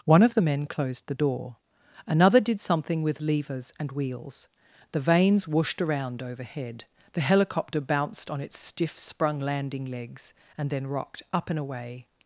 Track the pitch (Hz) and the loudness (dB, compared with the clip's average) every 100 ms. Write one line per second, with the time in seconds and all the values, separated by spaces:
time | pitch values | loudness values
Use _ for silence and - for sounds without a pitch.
0 | - 160 233 226 160 143 147 - 135 123 | 8 8 8 4 2 0 -2 -4 -4 -4
1 | - 135 147 123 120 120 _ _ _ - | -8 -2 0 -2 -8 -14 _ _ _ -20
2 | - 160 185 247 226 208 - 165 - 160 | 0 6 8 8 4 -2 0 -2 0 -2
3 | 156 147 151 151 147 135 123 - 147 135 | -2 -2 -2 -2 -2 -8 -10 -10 -8 -4
4 | 135 123 120 - - _ _ _ _ 156 | -6 -6 -12 -14 -16 _ _ _ _ -2
5 | 135 170 190 202 160 151 160 - 165 143 | 4 6 6 4 2 0 0 -2 -2 -2
6 | 131 123 127 123 123 151 120 117 - _ | -4 -6 -10 -10 -10 -8 -10 -10 -18 _
7 | _ - 131 196 196 - - 156 131 143 | _ -4 4 4 4 -2 -2 -4 0 0
8 | 147 - - 143 143 - - - 165 - | 0 -6 -8 -6 -6 -6 -6 -4 -6 -4
9 | - - 151 147 139 143 139 135 131 123 | -10 -2 -2 0 -4 -4 -4 -6 -8 -8
10 | 120 131 - _ _ - 143 139 135 139 | -12 -14 -18 _ _ -6 -4 -4 -4 -6
11 | - - - 175 - 156 139 127 120 123 | -6 -14 -6 -6 -2 -6 -6 -8 -10 -14
12 | - _ | -18 _